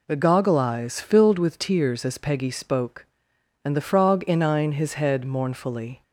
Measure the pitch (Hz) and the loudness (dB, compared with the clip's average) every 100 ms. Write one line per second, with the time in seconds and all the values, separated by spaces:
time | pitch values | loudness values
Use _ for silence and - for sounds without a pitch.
0 | - 147 165 185 196 156 127 117 120 - | -6 0 2 4 4 2 0 -4 -6 -10
1 | - 214 214 185 170 - - 185 139 120 | 2 6 6 4 -2 -2 -2 0 0 -2
2 | 131 - 147 143 131 - - 131 120 - | -6 -6 -4 -4 -4 -8 -4 -2 -2 -10
3 | _ _ _ _ _ _ 143 147 - 190 | _ _ _ _ _ _ -4 -4 0 2
4 | 190 196 - 165 156 151 151 143 156 - | 4 2 0 0 2 0 0 -2 -4 -2
5 | 147 135 131 131 131 127 135 120 113 127 | -2 -2 -2 -4 -4 -6 -8 -8 -10 -14
6 | _ | _